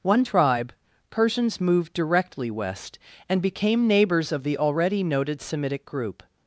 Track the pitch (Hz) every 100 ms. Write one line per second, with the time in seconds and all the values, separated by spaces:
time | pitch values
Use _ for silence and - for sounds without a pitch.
0 | 180 226 247 190 143 120 123 _ _ _
1 | _ - 226 247 233 - 180 175 165 -
2 | 156 175 180 - 120 107 95 95 - -
3 | - - - 190 185 - 208 233 233 202
4 | 208 170 156 147 139 143 151 147 180 202
5 | 180 139 139 147 - 151 139 139 - 143
6 | 113 - _ _